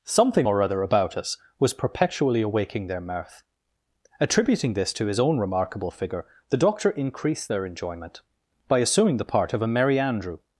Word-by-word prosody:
Something 220 - +4
or 100 -1 +3
other 95 -1 0
about 95 - +1
us - - -4 0.2
was - - +3
perpetually 145 -10 0
awaking 105 -1 -2
their 90 -1 -5
mirth. 90 0 -9 0.8
Attributing 215 - +3
this 95 -2 -1
to 110 - -3
his 100 +1 -2
own 150 +3 +3
remarkable 95 -2 -2
figure, - - -7 0.3
the - - +3
doctor 210 -1 +3
increased 145 +2 -4
their 95 -1 -2
enjoyment, 85 -1 -10 0.5
by 130 -3 +4
assuming 200 - +4
the 100 - -3
part - - 0
of - - -1
a - - +1
Merry 130 +4 +3
Andrew. 105 -11 -2
115 Hz, 170 wpm, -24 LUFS, 95-145 Hz, 0.8 s, Something